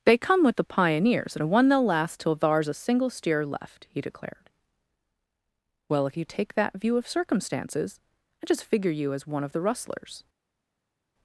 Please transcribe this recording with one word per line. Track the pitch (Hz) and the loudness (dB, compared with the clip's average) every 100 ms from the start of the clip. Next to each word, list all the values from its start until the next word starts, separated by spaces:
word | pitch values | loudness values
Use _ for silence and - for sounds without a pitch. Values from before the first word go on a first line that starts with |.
"They | - 240 | 6 4
come | - 381 | 4 4
with | 285 | 6
the | - | 4
pioneers, | - - 175 156 220 190 - | -2 2 2 4 2 0 -4
and | - 156 | -4 2
one' | 214 269 | 4 4
they'll | 277 | 4
last | 240 160 165 - | 2 0 -2 -2
till | 165 | -2
thar's | 156 156 156 151 | 2 2 2 0
a | |
single | - - 247 254 | -4 -2 0 0
steer | - 175 151 | -4 -2 -2
left," | 147 - - - - | -2 -8 -12 -20 -12
he | 143 | -10
declared. | 135 - - - _ _ _ _ _ _ _ _ _ _ _ _ _ _ _ | -10 -12 -16 -16 _ _ _ _ _ _ _ _ _ _ _ _ _ _ _
"Well, | 147 139 | 0 0
if | 165 | -4
you | |
take | 160 - 208 | -6 -6 -4
that | - 208 | -2 -2
view | 190 220 240 | -2 -2 -2
of | - | -2
circumstances | 339 359 226 - 131 - 147 196 - _ _ _ _ | -6 -2 -2 -2 -8 -4 -6 -6 -10 _ _ _ _
I | - | -4
just | 339 | -4
figure | - 220 190 | 0 -2 0
you | 151 143 | -2 -4
as | 139 151 | -6 -6
one | 147 | -6
of | 139 | -4
the | 170 | -2
rustlers." | 190 240 - - - - _ _ _ _ _ _ _ _ _ _ | -2 -4 -8 -12 -12 -20 _ _ _ _ _ _ _ _ _ _